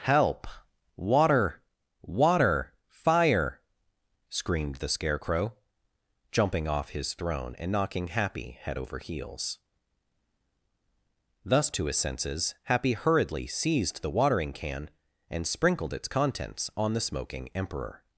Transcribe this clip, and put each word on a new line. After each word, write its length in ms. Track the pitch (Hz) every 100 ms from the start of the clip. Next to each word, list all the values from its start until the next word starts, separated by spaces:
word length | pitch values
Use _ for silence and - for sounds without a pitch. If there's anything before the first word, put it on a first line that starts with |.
"Help! 420 | - 147 98 - - - _ _ _
Water! 680 | - 92 131 160 139 95 - _ _ _ _
Water! 720 | - 92 156 180 113 73 - _ _
Fire!" 720 | _ - 170 165 101 69 - _ _ _ _ _ _ _
screamed 480 | - - 82 73 67
the 120 | 73
Scarecrow, 640 | - 80 76 - 82 107 - _ _ _ _ _ _ _
jumping 360 | - 98 85 78
off 220 | 73 71
his 240 | 76 67
throne 420 | - 85 73 62 62
and 120 | 87
knocking 360 | 101 98 92 90
Happy 500 | 113 101 - 60 60
head 200 | - 65
over 200 | 65 67
heels. 600 | - 78 - - - - _ _ _ _ _ _ _ _ _ _ _ _ _ _ _ _ _ _
Thus 260 | 92 131 147
to 120 | - 76
his 120 | -
senses, 560 | 73 65 71 76 - -
Happy 280 | - 123 131
hurriedly 560 | 110 160 165 107 71 64
seized 540 | - 160 156 87 -
the 80 | 78
watering 400 | 87 143 107 73
can 380 | - 73 67 76 _ _ _ _
and 200 | 82 85
sprinkled 440 | - 175 180 80
its 160 | 69 -
contents 640 | 127 143 - 58 - - -
on 160 | 110
the 60 | 113
smoking 500 | - 71 64 67 64 95
Emperor. 480 | 95 73 55 - _